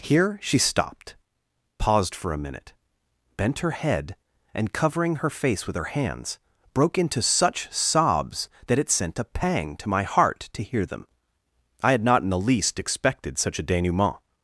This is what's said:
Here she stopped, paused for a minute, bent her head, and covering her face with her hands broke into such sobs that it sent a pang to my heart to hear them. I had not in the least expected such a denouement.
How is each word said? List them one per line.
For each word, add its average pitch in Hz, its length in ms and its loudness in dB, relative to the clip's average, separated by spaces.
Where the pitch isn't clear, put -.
Here 190 400 2
she - 160 2
stopped, - 580 -2
paused 107 380 2
for 85 180 -6
a 76 40 -4
minute, 71 360 -10
bent 113 220 -2
her 170 120 -2
head, 98 440 -4
and 107 200 -2
covering 165 440 0
her 143 140 -2
face - 360 -2
with 90 100 -6
her 85 160 -4
hands 73 460 -4
broke 160 240 2
into 170 240 0
such - 500 0
sobs 90 760 0
that 123 100 4
it - 120 0
sent - 300 -2
a 117 40 -4
pang 95 520 -2
to - 140 -6
my 98 140 2
heart - 500 2
to 110 100 -6
hear 98 220 -2
them. 50 200 -10
I 127 100 6
had 113 120 2
not 123 180 4
in 95 80 -2
the 92 100 2
least 113 400 2
expected - 580 -4
such - 220 -2
a - 20 -4
denouement. 90 540 2